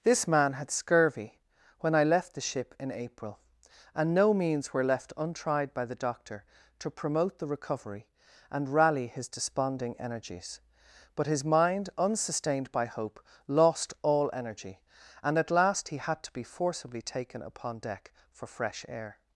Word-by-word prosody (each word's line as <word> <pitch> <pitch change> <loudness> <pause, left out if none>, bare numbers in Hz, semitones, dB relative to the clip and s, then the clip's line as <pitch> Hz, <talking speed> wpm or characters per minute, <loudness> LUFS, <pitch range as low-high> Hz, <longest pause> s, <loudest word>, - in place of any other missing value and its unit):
This 240 -2 +5
man 145 -4 +5
had 140 0 -9
scurvy 155 -11 +3 0.4
when 160 0 +1
I 155 -1 +7
left 175 +3 +3
the 140 - -9
ship 130 -1 -3
in 135 -1 -6
April, 120 -4 -10 0.6
and 160 +2 +1
no 205 +3 +7
means 160 -8 0
were 130 - +2
left 130 0 0
untried 155 -3 -2
by 125 -2 -2
the 125 +1 -10
Doctor 115 -4 -6 0.4
to - - -5
promote 165 +4 -1
the 170 - -6
recovery 125 -8 -6 0.4
and 140 0 -4
rally 155 -4 +5
his 125 +1 -9
desponding 130 -1 -2
energies; 115 -8 -9 0.6
but 150 - -1
his 150 -2 0
mind, 175 +4 +4
unsustained 160 - 0
by 120 0 0
hope, 110 -2 -8 0.3
lost 160 +3 +5
all 145 -1 +3
energy, 105 -6 -9 0.4
and 145 +3 +1
at 160 0 +2
last 180 +3 +4
he 150 - -6
had 155 +3 -4
to - - -9
be 125 - -8
forcibly 120 -3 -4
taken 125 +2 -7
upon 120 -2 -9
deck 110 - -9 0.2
for - - -13
fresh - - -5
air. 110 -2 -10
145 Hz, 160 wpm, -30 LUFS, 120-160 Hz, 0.6 s, I